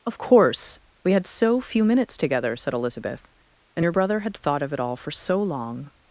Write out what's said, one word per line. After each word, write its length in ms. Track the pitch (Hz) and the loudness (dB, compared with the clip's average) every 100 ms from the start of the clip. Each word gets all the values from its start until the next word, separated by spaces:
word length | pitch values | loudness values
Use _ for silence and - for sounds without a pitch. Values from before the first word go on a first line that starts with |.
"Of 120 | - - | -8 -8
course, 600 | - 247 147 - - - _ _ | 6 8 8 2 -10 -14 _ _
we 80 | 180 | 0
had 160 | 190 185 | 0 0
so 340 | - 226 247 | 0 2 2
few 220 | - 220 | 0 0
minutes 340 | 220 247 233 - | 2 2 0 -2
together," 380 | 143 131 120 | -2 0 -2
said 180 | 120 - | -4 -4
Elizabeth, 540 | 123 120 120 101 131 - _ _ _ _ | -2 -4 -4 -8 -10 -16 _ _ _ _
"and 100 | - | -2
your 80 | 170 | 0
brother 320 | 175 190 214 | 2 0 0
had 160 | 214 - | -4 -4
thought 260 | 156 143 | -2 -2
of 100 | 139 | -2
it 80 | 139 | -4
all 160 | 123 123 | -4 -6
for 140 | - | -8
so 320 | - - 190 | -8 -2 -2
long. 480 | 208 139 117 120 139 _ _ | 0 -4 -8 -10 -12 _ _